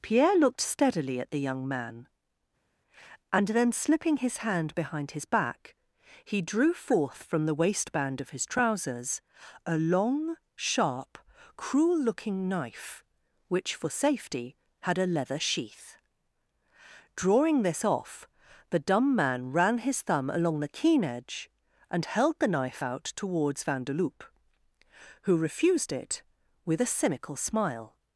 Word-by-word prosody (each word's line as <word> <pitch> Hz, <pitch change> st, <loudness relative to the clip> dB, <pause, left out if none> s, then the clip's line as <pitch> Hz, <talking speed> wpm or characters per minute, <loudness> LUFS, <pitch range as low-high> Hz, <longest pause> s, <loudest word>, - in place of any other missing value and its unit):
Pierre 285 Hz, -, +5 dB
looked 275 Hz, -7 st, +5 dB
steadily 160 Hz, -, +1 dB
at -, -, -8 dB
the 150 Hz, -, -2 dB
young 130 Hz, -1 st, -3 dB
man, 120 Hz, -2 st, -6 dB, 1.2 s
and 195 Hz, +1 st, +4 dB
then 235 Hz, +2 st, +4 dB
slipping 310 Hz, +4 st, +2 dB
his 250 Hz, -1 st, -2 dB
hand 175 Hz, -9 st, -2 dB
behind 150 Hz, -3 st, -4 dB
his 150 Hz, -1 st, -7 dB
back 475 Hz, +2 st, -1 dB, 0.5 s
he 205 Hz, -3 st, -2 dB
drew 245 Hz, -, +3 dB
forth 145 Hz, -, 0 dB
from 155 Hz, -2 st, -1 dB
the 155 Hz, -, +1 dB
waistband 150 Hz, -5 st, 0 dB
of 135 Hz, -, -8 dB
his 130 Hz, -7 st, -3 dB
trousers 175 Hz, -, -1 dB, 0.4 s
a 165 Hz, -2 st, 0 dB
long, 230 Hz, -, +1 dB, 0.2 s
sharp, -, -, -1 dB, 0.4 s
cruel 325 Hz, +5 st, +2 dB
looking 215 Hz, -7 st, -2 dB
knife, 170 Hz, -, -6 dB, 0.4 s
which 180 Hz, +1 st, -1 dB
for 160 Hz, -, -5 dB
safety 150 Hz, -, -1 dB, 0.3 s
had 180 Hz, 0 st, 0 dB
a 185 Hz, -, +2 dB
leather 145 Hz, -5 st, -2 dB
sheath. 110 Hz, -8 st, -3 dB, 1.2 s
Drawing 255 Hz, -, +4 dB
this 170 Hz, -4 st, 0 dB
off, -, -, -2 dB, 0.4 s
the 170 Hz, -, +2 dB
dumb 215 Hz, -, +3 dB
man 130 Hz, -, 0 dB
ran 185 Hz, +9 st, +4 dB
his 265 Hz, +2 st, -1 dB
thumb 145 Hz, -8 st, 0 dB
along 170 Hz, -2 st, 0 dB
the 150 Hz, -1 st, -6 dB
keen 315 Hz, -6 st, +4 dB
edge, 120 Hz, -5 st, -7 dB, 0.4 s
and 175 Hz, -2 st, -1 dB
held 310 Hz, +2 st, +2 dB
the -, -, +2 dB
knife 130 Hz, -6 st, -2 dB
out 125 Hz, -1 st, -5 dB
towards 160 Hz, -8 st, -2 dB
Vandeloup, 140 Hz, +4 st, -3 dB, 1.0 s
who 185 Hz, -4 st, +4 dB
refused 310 Hz, -, +2 dB
it -, -, -5 dB, 0.4 s
with 160 Hz, +2 st, 0 dB
a 245 Hz, -, +2 dB
cynical 145 Hz, 0 st, -1 dB
smile. 150 Hz, -, -2 dB
175 Hz, 135 wpm, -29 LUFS, -, 1.2 s, Pierre